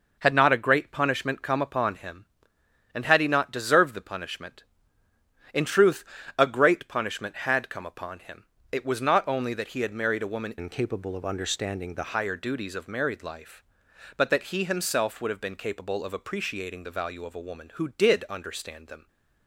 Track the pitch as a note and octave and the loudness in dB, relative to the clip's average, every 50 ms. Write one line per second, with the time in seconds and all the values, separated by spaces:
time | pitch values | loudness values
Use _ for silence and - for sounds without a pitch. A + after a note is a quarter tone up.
0 | _ _ _ _ - C#3 C3+ C#3 C3+ C#3+ C3+ A#2 A2 C3 C3+ D3 - _ - - | _ _ _ _ 2 4 6 8 6 6 6 4 4 4 4 4 2 _ -2 0
1 | C#3+ C#3 C3 - - C3+ C3+ - - - C3+ C#3 C#3 - - C3 A#2+ G#2+ F#2+ - | 0 0 0 -2 -2 -6 -6 -6 -2 -2 0 0 0 -2 -2 0 0 0 -2 -4
2 | - F2+ E2+ F#2 G#2 _ _ _ _ _ _ _ _ _ _ _ _ _ _ A#2+ | -12 -14 -14 -14 -20 _ _ _ _ _ _ _ _ _ _ _ _ _ _ -8
3 | A#2 C3+ D#3+ D#3 D#3 C#3+ D3 C#3+ - - - B2 A2+ A2+ C#3 E3+ F3+ C#3+ G#2+ G2 | 4 6 6 6 6 4 2 2 2 0 -6 -6 0 6 6 6 6 6 0 -12
4 | - - G2+ F#2 F2 - - - E2+ F2+ _ - _ _ _ _ _ _ _ _ | -10 -10 -8 -8 -8 -8 -10 -12 -12 -16 _ -20 _ _ _ _ _ _ _ _
5 | _ _ _ _ _ _ _ _ _ - - C#3+ D3+ - - F#3+ G3+ F#3+ D3+ - | _ _ _ _ _ _ _ _ _ -4 -2 -2 -2 2 6 8 8 8 6 2
6 | - - - - - - - - C#3 C3+ A2 B2 C#3+ D#3+ F3 - - - - B2 | -10 -18 -18 -16 -16 -6 4 4 4 4 8 6 6 6 6 4 -2 -4 -4 -2
7 | A2+ G#2 - - G#2+ G#2 - - - C3 C3 C3 A#2+ _ - G2 F2+ F2 _ - | -2 -2 -4 -6 -8 -10 -8 -6 0 0 0 0 0 _ -12 -10 -10 -12 _ -10
8 | F#2 F2 F#2 F2+ - - E2 - _ _ _ _ _ _ - C3 - C3 B2+ A2+ | -10 -10 -10 -14 -14 -18 -18 -18 _ _ _ _ _ _ -6 -4 -2 -2 -4 0
9 | B2+ C#3+ D#3+ G3 - C#3+ C3+ C3 B2 A#2+ A#2+ G#2+ G#2+ - - C3 A#2 G#2 G#2 A2+ | 2 2 2 2 2 0 -2 -2 -2 -2 -4 -4 -6 -6 -2 -2 -2 -2 -2 -2
10 | A2+ A2+ A2+ A2 G#2+ G2 G#2+ A2+ A2 G#2+ A2 - F2 F2 - - A#2+ A2 A2+ G2 | -2 0 0 0 -2 -4 -4 -6 -6 -8 -8 -8 -10 -8 -2 -2 -2 -2 -2 -6
11 | F#2+ F#2+ F#2 F#2 F2+ G2 G2 F#2 F#2 - - - A2 G2 G2 F#2+ F2+ F2+ E2+ E2 | -6 -6 -6 -4 -4 -4 -4 -2 -2 -4 -2 -4 -2 -4 -4 -6 -6 -8 -6 -8
12 | E2 - - A2 G#2+ G2+ F#2 F2+ - B2 C#3 B2 G#2 F#2 F2+ F#2+ F2 - G#2 A#2+ | -8 -4 -4 -2 -2 -2 -4 -6 -6 -6 -6 -6 -6 -8 -8 -10 -10 -8 -6 -4
13 | C#3+ C#3+ G#2+ - - E2 D#2+ D#2+ D#2+ - - - _ _ _ _ _ _ _ - | -4 -4 -4 -6 -10 -12 -12 -12 -16 -20 -20 -20 _ _ _ _ _ _ _ -20
14 | - - - - C#3 - D3 C3+ - - F3 F#3+ F#3+ E3+ F#3+ F3+ F3 - - B2+ | -20 -20 0 0 4 4 4 0 0 -2 -2 -2 -2 0 -2 -2 -2 0 2 2
15 | A2 A2 - - A#2+ A2 G#2+ F#2+ - F#2+ F#2+ - - A2 G2+ - F#2 F#2+ G2 G2+ | 0 0 -2 -4 -4 -6 -4 -4 -6 -8 -8 -6 -8 -8 -8 -6 -6 -6 -4 -4
16 | - F#2+ G2 F#2 _ - - G3+ F#3 - - G2 F#2 F2+ F2+ F2+ F2 F2 E2+ F#2 | -4 -6 -8 -8 _ -8 -6 -6 -6 -6 -6 -6 -8 -8 -10 -10 -12 -8 -6 -6
17 | F2 F2 F2+ F2 F2 E2+ E2 F2 E2+ F2+ F2 E2 D#2+ E2 - - D#3+ C#3+ - - | -6 -6 -6 -8 -12 -10 -10 -12 -12 -10 -12 -12 -14 -16 -8 -6 -6 -6 0 2
18 | F#3+ - - - - - G2+ F#2 E2+ E2+ - - - - D#2+ D#2+ E2 - D#2 D#2 | 4 4 4 2 -2 -8 -10 -8 -8 -10 -10 -10 -12 -12 -14 -16 -16 -16 -18 -18
19 | - _ _ _ _ _ _ _ _ | -18 _ _ _ _ _ _ _ _